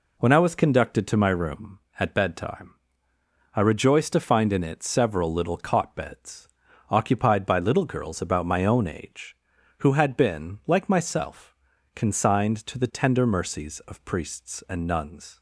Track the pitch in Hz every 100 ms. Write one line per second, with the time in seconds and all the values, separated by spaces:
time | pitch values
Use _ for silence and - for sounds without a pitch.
0 | _ _ 120 147 175 - 156 127 113 110
1 | 95 107 98 90 82 71 95 92 _ -
2 | 90 - 92 82 85 - - _ _ _
3 | _ _ _ _ _ - 104 107 127 147
4 | 156 170 - 113 107 98 82 - - -
5 | 117 98 82 82 85 87 - 107 - -
6 | 78 - - - _ _ _ _ _ 107
7 | - 113 120 104 95 90 92 165 160 78
8 | 76 82 87 90 85 90 95 123 90 -
9 | - - - _ _ _ _ _ 139 139
10 | 143 123 120 78 82 101 - 180 - 185
11 | 165 160 143 - - _ _ _ _ -
12 | 110 - 110 101 104 110 - 123 123 -
13 | 135 127 123 92 82 - 76 - - -
14 | - 95 76 - - - - 90 85 82
15 | 76 - - -